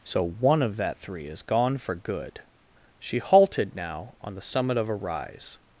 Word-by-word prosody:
So 85 -2 0
one 135 +4 +5
of 110 -4 -2
that 105 - -3
three 90 -6 -10
is 75 +2 -6
gone 125 +4 +2
for 125 -8 -5
good!" 85 - -8 0.6
She 120 - -3
halted 195 - +6
now 85 -4 -8
on 105 - -9
the 95 - -12
summit 130 +4 0
of 110 -2 0
a 110 - -1
rise. 100 - -7
110 Hz, 185 wpm, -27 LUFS, 90-130 Hz, 0.6 s, halted